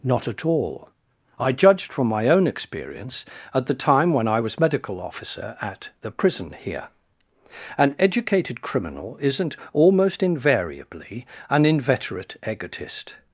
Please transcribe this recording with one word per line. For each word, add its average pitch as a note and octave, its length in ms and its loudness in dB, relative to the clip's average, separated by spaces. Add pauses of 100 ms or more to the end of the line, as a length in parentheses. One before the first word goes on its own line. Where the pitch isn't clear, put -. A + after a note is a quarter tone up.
"Not B2+ 240 0
at A#2 180 -8
all. C3 440 -2 (500)
I C3 120 2
judged F#3+ 400 6
from C3 160 0
my A2 200 0
own F3 200 4
experience, D#2 760 -8 (280)
at C3 120 0
the D3 80 -2
time D3 400 4
when A2+ 140 2
I A2 120 2
was A2+ 220 -4
Medical C#3+ 400 0
Officer - 640 -10
at G2 280 -10 (120)
the G#2+ 100 -8
prison F#2 400 0
here. - 380 -10 (880)
An C#3 200 2
educated F#3+ 640 0
criminal E2 580 -6
isn't C#3+ 360 -2 (180)
almost F#3 480 4
invariably A2+ 1040 -2 (240)
an D3+ 160 6
inveterate C3 760 0
egotist. - 720 -10 (180)